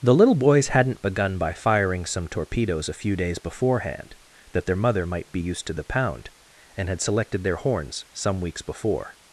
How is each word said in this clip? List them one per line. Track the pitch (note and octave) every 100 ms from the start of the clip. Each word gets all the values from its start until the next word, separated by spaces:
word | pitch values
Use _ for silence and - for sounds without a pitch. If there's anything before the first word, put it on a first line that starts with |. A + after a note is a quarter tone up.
The | B2
little | C#3 A#3
boys | F3+ C3+ C#3+ C3+
hadn't | C3+ B2+ A#2
begun | G2+ G2 G2 F#2
by | D#2+
firing | E2 A2+ G#2+ G2 F2+
some | E2 F#2 E2
torpedoes | F2 D#2+ - A2 D#2+ D#2+
a |
few | - G#2
days | F#2+ F2 E2+
beforehand, | E2+ - B2+ B2 E2 B1+ - - - - -
that | F2+
their | -
mother | F#2 A#2+ G2
might | F2 F2 -
be | F#2
used | F2 F2 -
to |
the | D#2+
pound, | C#2+ C3 B2 A#1+ - - _ - - -
and | F#2+
had | F2+
selected | - G#2 G#2+ G2
their | F#2+ E2
horns | C#3 G#2+ C#2+ - -
some | - G#2 F#2+
weeks | F2 -
before. | - - A2 C#2+ - - _